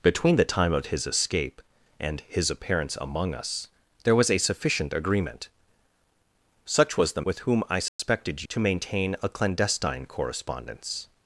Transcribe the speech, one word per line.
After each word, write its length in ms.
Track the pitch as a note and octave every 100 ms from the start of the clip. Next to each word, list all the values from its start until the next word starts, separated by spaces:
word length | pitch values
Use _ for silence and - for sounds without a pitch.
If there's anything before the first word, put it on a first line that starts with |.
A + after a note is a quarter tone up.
Between 320 | F2+ - E3+
the 100 | E3+
time 280 | - - F2
of 140 | D2+ -
his 180 | D2+
escape, 560 | C#2 - - E2+ C2 - _ _ _ _
and 240 | D2+ D2+ -
his 220 | F#2 D#2
appearance 480 | D2 - F2 D2 -
among 360 | C#2 D2 F#2
us, 340 | C2+ - - - _ _ _
there 120 | -
was 160 | A#2 A#2+
a 80 | F#2+
sufficient 540 | - G2 - - D2
agreement. 560 | D#2+ F#2 G2+ D#2 A#1+ - _ _ _ _ _ _ _ _ _ _ _
Such 320 | - - D3+ -
was 160 | E2
the 80 | -
with 160 | D#2 -
whom 240 | - A#2 -
I 100 | F#2
suspected 640 | - - - A#2 - D2 E2
to 100 | A#2+
maintain 560 | G#2 F#2 - G2+ F#2+ F#2+
a 60 | G2
clandestine 760 | - G2+ F2+ G2+ - D#2 C2
correspondence. 1000 | C2 - B1+ - - B1 A#1+ - - - - _